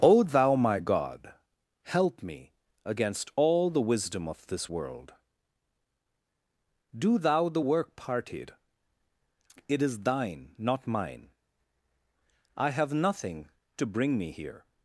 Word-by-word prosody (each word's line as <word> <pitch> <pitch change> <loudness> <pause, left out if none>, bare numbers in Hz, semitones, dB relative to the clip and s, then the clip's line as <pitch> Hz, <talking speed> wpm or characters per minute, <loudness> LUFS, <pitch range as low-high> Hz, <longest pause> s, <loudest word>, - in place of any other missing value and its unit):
O 235 +2 +10
thou 135 - +5
my 115 -6 +3
God, - - -2 0.5
help 180 - 0
me 70 -7 -13 0.3
against 110 -2 -2
all 170 +4 +4
the 160 -4 +1
wisdom 100 -7 -1
of 80 - -11
this - - -5
world! 65 - -9 1.9
Do 225 - +4
thou 165 -2 +3
the 165 0 0
work; 155 +2 0
parted 125 -3 -6 1.1
it 145 0 0
is 135 -6 0
thine, 100 - -3
not 130 +4 -2
mine. 105 - -5 1.3
I 145 +3 +1
have 145 0 -1
nothing 150 - -2 0.3
to - - -1
bring 120 +7 0
me 85 -5 -4
here. 75 - -13
130 Hz, 120 wpm, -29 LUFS, 100-155 Hz, 1.9 s, O